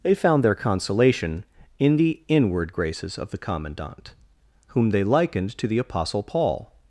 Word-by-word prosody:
They 190 Hz, +2 st, +4 dB
found 165 Hz, -8 st, +3 dB
their 105 Hz, -2 st, +4 dB
consolation 100 Hz, -3 st, +1 dB, 0.3 s
in 145 Hz, +2 st, +4 dB
the 160 Hz, 0 st, +1 dB
inward 95 Hz, -, +2 dB
graces 80 Hz, -2 st, -5 dB
of -, -, -9 dB
the -, -, -7 dB
commandant, 75 Hz, -1 st, -9 dB, 0.5 s
whom 120 Hz, -3 st, +1 dB
they 100 Hz, -2 st, +2 dB
likened 110 Hz, -, 0 dB
to 125 Hz, -, -2 dB
the 110 Hz, 0 st, -1 dB
Apostle 100 Hz, -5 st, -3 dB
Paul. 165 Hz, +7 st, -2 dB
115 Hz, 155 wpm, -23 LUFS, 95-150 Hz, 0.5 s, They